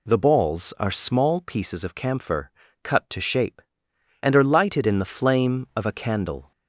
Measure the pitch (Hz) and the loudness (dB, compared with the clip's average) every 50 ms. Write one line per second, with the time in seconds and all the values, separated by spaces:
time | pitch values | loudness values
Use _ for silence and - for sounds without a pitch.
0 | _ 107 117 104 110 143 156 131 92 76 80 87 - - - - 104 98 - - | _ 0 0 2 4 4 4 4 2 0 -2 -4 -4 -6 -4 -2 -4 -2 0 -2
1 | - - 123 123 135 151 170 180 175 - - 110 92 - - 85 98 87 _ - | -2 0 0 2 2 2 0 -2 _ -6 -6 -6 -4 -4 -6 -6 -6 -8 _ -6
2 | - 127 131 131 - - 85 76 69 _ _ _ _ _ _ _ _ - 143 - | -6 -4 -6 -6 -4 -4 -4 -4 -4 _ _ _ _ _ _ _ _ -2 -2 -2
3 | _ _ - - - - - 131 117 - _ - _ _ _ _ _ _ _ _ | _ _ -8 -6 -4 -2 0 0 -2 -2 _ -16 _ _ _ _ _ _ _ _
4 | _ _ _ _ - 139 135 143 135 139 147 165 196 202 - 151 117 110 101 98 | _ _ _ _ -2 4 4 4 4 6 4 2 2 2 0 0 2 2 2 2
5 | 95 - - - 131 131 131 127 127 127 127 127 127 _ _ 113 101 107 - - | 0 -2 -4 -2 0 2 2 2 2 0 -2 -4 -6 _ _ -4 -4 -4 -6 -4
6 | - 117 110 104 92 82 71 69 71 _ _ _ _ | -4 -4 -2 -2 -2 -4 -6 -8 -12 _ _ _ _